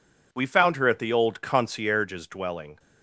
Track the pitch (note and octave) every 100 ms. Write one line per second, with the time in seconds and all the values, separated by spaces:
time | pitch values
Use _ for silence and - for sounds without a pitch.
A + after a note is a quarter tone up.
0 | _ _ _ B2 C3 F#3+ F3 C#3+ C3 A2
1 | A2+ A#2 A2+ G2 - C3 A2+ - G#2+ G#2+
2 | G2 F#2 D#2 F#2+ F#2 E2+ D2+ D2 _ _